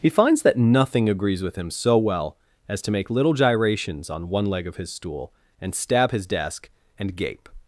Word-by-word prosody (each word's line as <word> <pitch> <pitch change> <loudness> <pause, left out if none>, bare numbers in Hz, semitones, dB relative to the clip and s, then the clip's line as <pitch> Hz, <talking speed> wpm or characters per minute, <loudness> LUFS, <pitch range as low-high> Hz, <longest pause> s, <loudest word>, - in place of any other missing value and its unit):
He 160 - +5
finds 295 - +5
that - - +5
nothing 120 -1 +4
agrees 100 -2 -1
with 90 - -5
him 90 -3 -7
so 115 +9 +3
well 110 -5 -1 0.3
as 100 -1 -5
to 105 - -4
make 100 -2 -2
little 135 +7 +3
gyrations 110 - +1
on 85 +2 -8
one 100 +2 0
leg 95 -3 -3
of 90 - -11
his - - -8
stool, - - -10 0.3
and 95 -2 -7
stab 125 +4 +2
his 110 -6 -3
desk, - - -5 0.3
and 100 -2 -6
gape. - - -7
105 Hz, 205 wpm, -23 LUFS, 95-125 Hz, 0.3 s, He